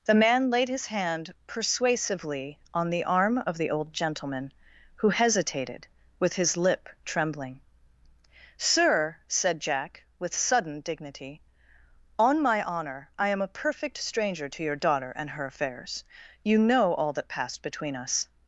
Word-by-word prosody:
The 215 - +5
man 240 +4 +6
laid 245 +2 +3
his 265 +1 -4
hand 175 -5 -3
persuasively 190 - 0 0.2
on 170 0 0
the 170 0 0
arm 200 +8 +3
of 170 - -3
the 160 -2 -1
old 155 +1 -3
gentleman, 140 -4 -4 0.4
who 215 - +3
hesitated, 180 - +1 0.3
with 180 -1 +3
his 180 -3 +2
lip 180 +2 +1 0.2
trembling. 145 -5 -3 1.0
Sir," 300 - +4
said 175 -4 +2
Jack, 145 +2 -3
with 175 -1 -6
sudden 165 - +2
dignity: 145 -2 -10 0.8
on 260 +8 +5
my 225 -6 +3
honor 145 -6 -6
I 200 - +3
am 200 -1 0
a 195 0 -4
perfect 300 0 -3
stranger 190 -10 -2
to 150 +4 -9
your 145 -2 -2
daughter 140 -5 +1
and 150 +2 -7
her 140 0 -6
affairs. 130 -1 -6 0.4
You 215 +1 +5
know 225 -4 +5
all 150 -1 0
that - - -6
passed 125 - -5
between 150 -3 -6
us. 125 +1 0
170 Hz, 150 wpm, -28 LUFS, 145-215 Hz, 1.0 s, man